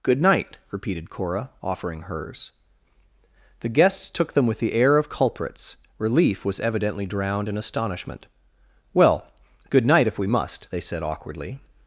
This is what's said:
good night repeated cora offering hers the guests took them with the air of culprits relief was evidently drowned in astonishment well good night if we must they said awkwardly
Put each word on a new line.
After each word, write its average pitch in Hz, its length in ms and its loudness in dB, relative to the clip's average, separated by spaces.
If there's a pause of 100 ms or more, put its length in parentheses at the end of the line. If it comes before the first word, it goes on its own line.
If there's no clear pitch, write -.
good 131 180 2
night 165 360 2 (140)
repeated 92 400 -6
cora 98 400 -4 (100)
offering 85 420 -4
hers 82 480 -8 (1080)
the 123 100 -6
guests 156 400 4
took - 240 -2
them 131 140 4
with 110 100 0
the 107 160 -2
air 131 240 4
of 151 140 -2
culprits - 680 -2 (220)
relief 113 480 2
was 98 140 -2
evidently 104 460 -2
drowned 101 440 -2
in 104 100 -4
astonishment - 680 -6 (680)
well 123 320 4 (440)
good 127 160 4
night 143 200 4
if 107 140 -2
we 95 80 0
must 107 420 -2
they 90 120 -6
said 80 200 -6
awkwardly 78 600 -8 (240)